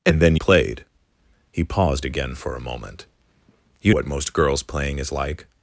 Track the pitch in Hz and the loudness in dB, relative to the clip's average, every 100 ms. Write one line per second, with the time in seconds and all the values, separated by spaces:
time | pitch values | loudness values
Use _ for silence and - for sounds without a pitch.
0 | - 78 85 78 - 90 57 57 - _ | 2 4 4 4 4 4 4 -6 -16 _
1 | _ _ _ _ _ - 85 - 87 67 | _ _ _ _ _ -6 -2 0 0 0
2 | 69 69 65 64 - 64 60 60 52 50 | -4 -6 -6 -8 -10 -8 -10 -10 -12 -18
3 | - _ _ _ _ _ _ _ 101 92 | -20 _ _ _ _ _ _ _ 2 2
4 | 71 71 73 - 73 69 - 78 71 71 | 0 -4 -2 2 2 0 -4 -4 -4 -4
5 | 67 69 69 76 - _ | -6 -6 -6 -8 -14 _